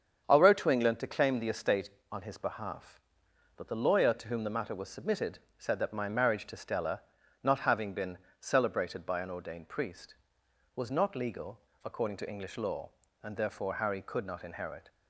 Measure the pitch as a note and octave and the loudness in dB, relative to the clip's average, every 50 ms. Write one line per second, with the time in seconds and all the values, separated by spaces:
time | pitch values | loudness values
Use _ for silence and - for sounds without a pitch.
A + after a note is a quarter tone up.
0 | _ _ _ _ _ - C3+ D3 E3+ G3 G3+ G3+ - E3 C3+ B2 A#2 A#2 A2+ A#2 | _ _ _ _ _ 6 8 10 10 10 8 8 4 4 4 6 4 4 2 2
1 | C3 - - - C#3+ C3+ C3 A#2+ A2+ A2 G#2+ - - - G#2+ G2 F#2 - - _ | -4 -6 2 2 2 4 4 0 0 -2 -2 0 2 2 2 2 0 -6 -14 _
2 | _ _ G#2 G2+ F2+ G#2+ F#2+ - - F#2 - - G#2+ G2 - - - - - - | _ _ -10 -8 -8 -8 -10 -6 -6 -6 -6 -4 -8 -8 -8 -8 -12 -20 -20 -20
3 | _ _ _ _ _ _ _ _ _ _ _ - F2+ - A2+ A2+ A#2+ D3+ G3 G3+ | _ _ _ _ _ _ _ _ _ _ _ -16 -8 -6 -4 0 2 4 4 6
4 | D#3 B2 A2+ - - G#2+ A#2+ A#2 G#2+ G#2+ G#2+ A#2 G#2 - G#2+ F2+ G2 - - - | 4 4 2 0 -4 -6 -4 -4 -2 -2 -2 -2 -4 -4 -6 -6 -6 -8 -10 -8
5 | G#2+ G3 G#3+ G#3 G#2+ E2+ F#2 - _ _ _ _ - - A2 F#2+ A2 - - G#2+ | -2 -2 0 0 -2 -4 -4 -10 _ _ _ _ -2 -2 0 0 0 -2 -2 -4
6 | G#2 G2+ G#2 B2 B2+ B2 G#2+ G#2 - - - - - - G#2 F#2 E2 D#2+ F2+ G#2+ | -4 -2 2 2 4 4 2 0 -4 -12 -14 -14 -6 -2 -2 0 0 -2 -4 -4
7 | _ _ _ _ _ _ _ _ - C3+ C#3 C3 - C#3+ A#2+ G#2 A2 G2+ F#2 G2 | _ _ _ _ _ _ _ _ 2 2 2 2 4 2 2 2 0 -4 -4 -4
8 | F#2+ F#2 F2+ - - - _ _ - - - C3+ B2 A2 - A2 F2+ F2 - G2 | -4 -4 -6 -12 -16 -20 _ _ -4 2 4 4 4 4 0 -2 -2 -2 -6 -10
9 | E2+ - F#2 F2 F#2 F#2 F2+ F2+ E2+ E2+ E2+ E2+ D#2+ _ - - C#3 F#2+ E2+ - | -4 -4 -4 -2 -2 -4 -6 -8 -6 -8 -10 -10 -12 _ -4 -4 -4 -4 -6 -14
10 | - - - _ _ _ _ _ _ _ _ _ _ _ _ - B2 G#2+ C3 D#3 | -20 -20 -20 _ _ _ _ _ _ _ _ _ _ _ _ -6 -6 -2 0 0
11 | G3 G3 - B2+ B2 A#2+ F#2 - D2+ F#2 A2+ _ _ _ _ _ _ - - - | 0 0 0 -4 -6 -4 -6 -8 -10 -10 -12 _ _ _ _ _ _ -12 -4 -2
12 | A#2+ G#2 G2+ - G#2 - G#2 G2+ F#2+ F2 - B2+ A2 G2 D#2+ D2+ - - _ _ | -2 -2 -2 -6 -8 -8 -8 -8 -8 -8 -6 -4 -4 -2 -2 -4 -8 -12 _ _
13 | _ _ _ _ - G#2+ G#2 G2 G#2+ G#2 - - G#2 F#2+ F#2+ G2+ A2 G#2 G2 G2 | _ _ _ _ -12 -10 -4 -2 -2 -4 -2 -4 -4 -4 -2 -2 -2 -2 -2 -4
14 | G2 - - B2+ G2+ F#2 F2+ F2 - F2 E2+ G#2 F#2+ D#2+ C#2 D2 - - _ _ | -8 -6 -6 -6 -6 -6 -10 -10 -10 -12 -10 -8 -8 -8 -10 -12 -16 -20 _ _
15 | _ | _